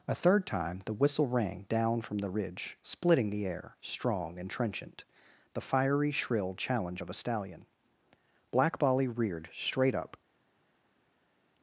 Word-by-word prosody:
A -, -, 0 dB
third 185 Hz, +2 st, +5 dB
time 85 Hz, +2 st, -3 dB
the 110 Hz, -, -3 dB
whistle 145 Hz, +6 st, +3 dB
rang 100 Hz, -6 st, -1 dB
down 115 Hz, +1 st, +2 dB
from 105 Hz, -2 st, -4 dB
the 100 Hz, -1 st, -3 dB
ridge, 95 Hz, -2 st, -5 dB
splitting 165 Hz, -, +3 dB
the 105 Hz, 0 st, -3 dB
air, 90 Hz, -2 st, -7 dB
strong 85 Hz, +3 st, -2 dB
and 90 Hz, +1 st, -7 dB
trenchant, 110 Hz, -6 st, -4 dB, 0.5 s
the -, -, -4 dB
fiery, 140 Hz, +2 st, +2 dB
shrill 105 Hz, -9 st, 0 dB
challenge 95 Hz, -5 st, -2 dB
of -, -, -8 dB
a -, -, -6 dB
stallion. 100 Hz, -8 st, -3 dB, 0.8 s
Black 130 Hz, +7 st, +3 dB
Bolly 130 Hz, -2 st, +4 dB
reared 100 Hz, -9 st, -3 dB
straight 130 Hz, -1 st, +2 dB
up. -, -, -5 dB
115 Hz, 145 wpm, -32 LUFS, 95-130 Hz, 0.8 s, third